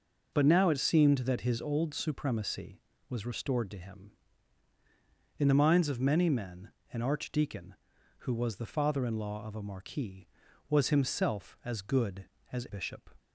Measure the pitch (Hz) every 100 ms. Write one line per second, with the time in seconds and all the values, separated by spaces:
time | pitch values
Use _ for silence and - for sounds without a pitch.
0 | _ _ _ 147 143 175 190 143 - 160
1 | 147 139 123 123 123 120 123 147 165 -
2 | - 139 147 113 104 - 87 95 _ _
3 | _ 120 107 - - 123 104 98 92 92
4 | 101 _ _ _ _ _ _ _ _ _
5 | _ _ _ _ 139 139 147 175 147 123
6 | 135 156 180 127 92 90 98 _ _ 117
7 | 120 147 - 151 151 101 87 - _ _
8 | _ _ - 117 120 - 117 - 147 139
9 | 123 110 104 107 107 107 104 95 - -
10 | 110 95 - _ _ _ _ 147 139 143
11 | 135 - 175 104 - - 123 110 98 135
12 | 110 92 98 _ _ 127 123 101 - -
13 | - - _